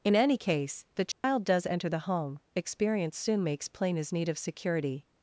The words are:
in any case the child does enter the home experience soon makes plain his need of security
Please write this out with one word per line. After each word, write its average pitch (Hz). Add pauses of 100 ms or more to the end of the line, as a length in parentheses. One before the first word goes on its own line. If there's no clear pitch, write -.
in 208
any 262
case 151 (100)
the 196
child 262
does 180
enter 175
the 160
home 151 (160)
experience 190
soon 214
makes 147
plain 180
his 156
need 170
of 156
security 151 (140)